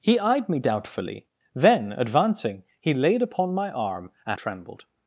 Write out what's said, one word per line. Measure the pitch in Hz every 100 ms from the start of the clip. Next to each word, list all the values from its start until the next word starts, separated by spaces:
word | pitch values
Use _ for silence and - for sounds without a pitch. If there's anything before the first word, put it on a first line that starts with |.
He | - 233
eyed | 208 277 220
me | 151
doubtfully. | 120 107 - - 92 98 _ _ _
Then, | 127 175 220 104
advancing, | 104 117 131 214 214 113 98 _ _
he | 160
laid | 135 147 208
upon | 240 - 185
my | 185 202
arm | - 104 90 90 _
a | -
trembled. | 101 110 92 85 - - _